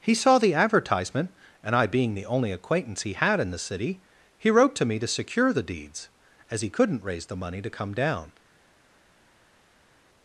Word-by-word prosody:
He 225 +2 +3
saw 260 +3 +6
the 210 -6 +4
advertisement, 180 - +2 0.3
and 110 +3 -1
I 125 - +5
being 125 -4 0
the 100 0 -8
only 120 -3 -1
acquaintance 105 - -3
he 105 - -6
had - - +2
in 90 - -4
the 85 - -8
city, 185 - -5 0.4
he 220 - +2
wrote 255 +5 +6
to - - +1
me 110 -2 -1
to 120 - -4
secure 250 - +1
the - - 0
deeds, 75 -5 -11 0.4
as 115 -1 -4
he 110 - -4
couldn't 140 - +1
raise 85 -4 -7
the 105 - -10
money 90 +1 -8
to - - -7
come 100 -2 -8
down. - - -2
115 Hz, 185 wpm, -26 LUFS, -, 0.4 s, saw